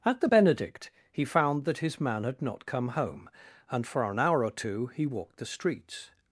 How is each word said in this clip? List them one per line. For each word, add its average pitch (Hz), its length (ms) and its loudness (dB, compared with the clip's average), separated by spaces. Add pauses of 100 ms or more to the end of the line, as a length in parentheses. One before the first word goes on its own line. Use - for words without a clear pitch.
At 254 180 0
the 320 60 2
Benedict 196 680 4 (200)
he 143 140 -2
found 147 400 2
that 156 140 -2
his 160 200 -4
man 113 240 0
had 131 180 -4
not 123 240 -6
come 123 240 -2
home, 120 400 -6 (400)
and 120 160 -2
for 127 180 -2
an 101 160 -2
hour 151 240 4
or 107 80 0
two 110 360 -6
he 151 180 -4
walked 113 320 -8
the 117 80 -10
streets. - 680 -8 (200)